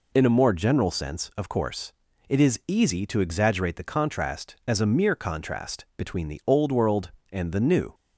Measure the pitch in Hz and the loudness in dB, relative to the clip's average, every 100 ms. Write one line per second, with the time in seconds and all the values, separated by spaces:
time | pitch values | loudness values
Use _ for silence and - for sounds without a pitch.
0 | _ 135 127 117 131 85 104 143 92 - | _ 2 4 6 4 4 2 2 2 -2
1 | 71 73 - - 98 101 69 - - _ | -8 -8 -10 -10 -6 -4 -4 -8 -14 _
2 | _ _ _ 135 143 117 - 208 196 90 | _ _ _ 2 2 2 -4 0 2 0
3 | 104 110 90 82 107 92 90 85 - 156 | -2 -2 0 2 0 2 -2 -4 -6 -4
4 | 151 - 71 - - - - 101 107 127 | -4 -4 -6 -6 -14 -10 -4 0 2 2
5 | 208 175 - 80 82 - - - - - | 2 0 -4 -6 -6 -8 -8 -14 -16 -10
6 | 87 95 78 76 - 139 147 127 110 104 | -6 -4 -4 -4 2 2 2 2 2 0
7 | 92 - _ 98 87 95 127 175 65 _ | -4 -18 _ -6 -4 0 2 0 -2 _
8 | _ | _